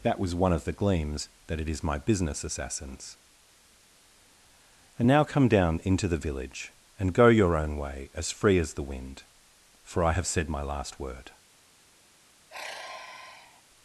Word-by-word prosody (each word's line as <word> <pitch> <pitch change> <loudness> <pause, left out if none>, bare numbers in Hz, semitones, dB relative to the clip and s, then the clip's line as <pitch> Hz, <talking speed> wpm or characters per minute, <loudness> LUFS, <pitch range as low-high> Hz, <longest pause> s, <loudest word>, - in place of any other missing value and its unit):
That 120 - 0
was 95 -3 -3
one 90 0 +2
of 80 - -2
the - - -4
gleams 80 -7 -2 0.2
that 80 - -5
it 80 0 -6
is 80 -3 -6
my - - -2
business 90 -10 -1
assassins. 65 0 -8 1.8
And 120 - +3
now 145 +4 +7
come 140 -4 +3
down 90 -7 +3
into 95 +1 +1
the 85 - 0
village, 70 -4 -8 0.3
and 95 -2 -2
go 120 +3 +9
your 105 -7 +6
own 75 -1 -3
way 70 -1 -9
as 90 +1 -4
free 100 -4 +4
as 80 -3 -2
the - - -7
wind; 65 -1 -12 0.6
for 90 - -3
I 80 -1 +3
have 90 0 -2
said - - 0
my 70 - -5
last 70 -1 -8
word." - - -12
85 Hz, 155 wpm, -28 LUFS, 75-95 Hz, 1.8 s, go